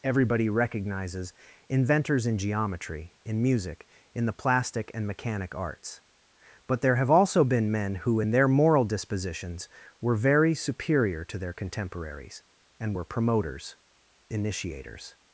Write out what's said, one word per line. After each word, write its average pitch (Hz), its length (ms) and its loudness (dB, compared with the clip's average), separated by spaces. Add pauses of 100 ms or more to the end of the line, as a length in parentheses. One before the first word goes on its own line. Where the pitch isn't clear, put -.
Everybody 120 460 2
recognizes 98 800 -2 (380)
inventors 135 560 2
in 113 120 2
geometry, 95 760 -4 (100)
in 110 180 -2
music, 104 440 -2 (260)
in 117 140 -2
the 107 60 -2
plastic 127 640 -2
and 110 100 -4
mechanic 104 480 -6
arts; - 460 -10 (720)
but 127 120 0
there 127 140 4
have 127 160 2
also 180 320 6
been 117 280 2
men 101 240 0
who, 110 260 0
in 107 100 0
their 131 180 4
moral 143 360 4
dispositions, 92 840 -4 (320)
were 117 160 0
very 147 380 4
superior 120 680 0
to - 140 -10
their 90 160 -6
contemporaries, 85 920 -8 (340)
and 107 180 -4
were 90 120 -4
promoters, 110 720 -2 (520)
initiators. 90 840 -6 (180)